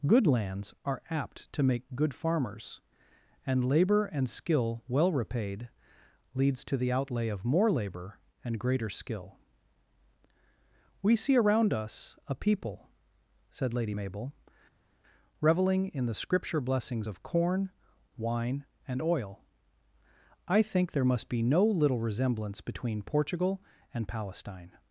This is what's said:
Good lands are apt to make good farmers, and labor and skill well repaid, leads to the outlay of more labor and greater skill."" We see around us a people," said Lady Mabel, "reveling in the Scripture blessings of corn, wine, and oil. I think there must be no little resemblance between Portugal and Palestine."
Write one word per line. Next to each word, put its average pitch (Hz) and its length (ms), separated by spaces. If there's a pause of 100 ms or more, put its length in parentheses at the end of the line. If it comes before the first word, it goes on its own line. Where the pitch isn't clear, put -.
Good 220 180
lands 101 480 (100)
are 135 280
apt - 420
to - 80
make 131 220 (100)
good 143 180
farmers, 131 720 (640)
and 127 240
labor 185 360
and 139 220
skill 117 600
well 147 240
repaid, 113 580 (640)
leads 135 320
to 135 120
the 123 140
outlay 123 360
of 101 180
more 180 260
labor 98 460 (260)
and 113 160
greater 120 300
skill."" 98 460 (1700)
We 220 120
see 262 220
around 214 340
us - 440 (120)
a 139 60
people," 156 560 (600)
said 120 240
Lady 113 180
Mabel, 101 420 (1080)
"reveling 185 500
in 127 160
the 113 100
Scripture - 440
blessings 123 480
of 104 180
corn, 180 460 (460)
wine, 117 480 (240)
and 131 140
oil. 131 400 (1080)
I 208 140
think 180 320
there 135 100
must 127 240
be 117 140
no 147 240
little 151 340
resemblance 110 600
between 110 400
Portugal 175 600 (320)
and 113 140
Palestine." 95 640 (200)